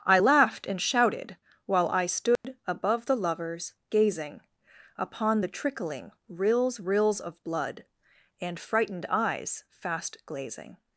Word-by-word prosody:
I 190 - +8
laughed 275 +8 +6
and 195 -2 -3
shouted 235 -5 +2 0.3
while 180 -4 +3
I 185 -1 +1
stood 240 +7 0
Above 220 +6 -1
the 270 - +3
lovers, 170 -3 -4 0.2
gazing 200 -9 +1 0.6
Upon 220 -1 0
the 185 - -1
trickling 200 - -5 0.2
rills 230 +6 +1
rills 205 +2 +2
of 170 0 -11
blood 165 0 -5 0.5
And 175 -2 -6
frightened 210 -5 -1
eyes - - -1
fast 445 - -5
glazing. - - -10
195 Hz, 125 wpm, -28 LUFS, 175-230 Hz, 0.6 s, I